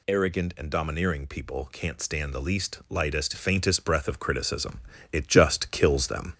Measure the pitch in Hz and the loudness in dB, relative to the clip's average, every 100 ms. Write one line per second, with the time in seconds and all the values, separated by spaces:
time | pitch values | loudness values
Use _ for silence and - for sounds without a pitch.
0 | - 98 95 90 87 - 76 82 78 76 | 2 2 2 0 -2 -4 -4 -2 -2 0
1 | 92 76 69 - 65 67 67 - 85 - | 0 -2 -6 -8 -6 -6 -6 -6 -8 -6
2 | - 78 71 65 71 98 - - - 90 | -4 -4 -4 -4 -2 -2 -2 -8 -6 -2
3 | 78 76 - - 95 95 95 90 - 78 | 0 0 -4 -4 0 2 2 0 2 0
4 | - - - 65 - 57 - - - - | 0 -4 -2 -2 -2 -4 -6 -8 -14 -20
5 | - 80 - 90 78 - - - 80 69 | -4 -4 6 8 8 4 -4 2 4 4
6 | - 50 - | 0 -4 -6